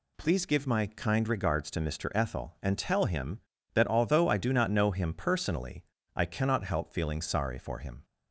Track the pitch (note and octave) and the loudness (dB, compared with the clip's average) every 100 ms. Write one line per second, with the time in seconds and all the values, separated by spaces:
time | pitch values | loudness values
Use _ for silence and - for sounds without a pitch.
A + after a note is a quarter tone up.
0 | _ - D#3 F#3 - D3 C3+ A2 G#2 - | _ -4 2 2 2 0 2 0 0 -2
1 | A2 A2 A2 G#2 F2 D2+ - E2+ D#2+ - | 0 2 2 0 2 0 0 -2 -2 -2
2 | - G#2+ A#2 D2 A#1 _ G2 G2 - G3+ | -2 0 0 -4 -8 _ -2 -2 0 0
3 | C#3 D#2+ C2 G2+ _ _ _ - A2+ A2+ | 2 0 -2 -8 _ _ _ 0 2 2
4 | A2+ D3+ E3+ G#2+ A#2 C3 A2+ G#2 G#2 F#2 | 4 4 4 2 2 2 2 4 2 2
5 | E2+ D#2+ - F3+ - D#2 B1+ D#2+ _ _ | -2 -2 -2 -2 -2 -2 -4 -12 _ _
6 | _ - F2 - C3+ C3 F2+ E2 - - | _ -4 -4 -2 0 0 0 -4 -2 -4
7 | D#2 D#2 - E2 C#2 B1+ - A#1+ B1+ B1+ | -2 -2 -2 -2 -2 -6 -8 -8 -8 -12
8 | - _ _ | -18 _ _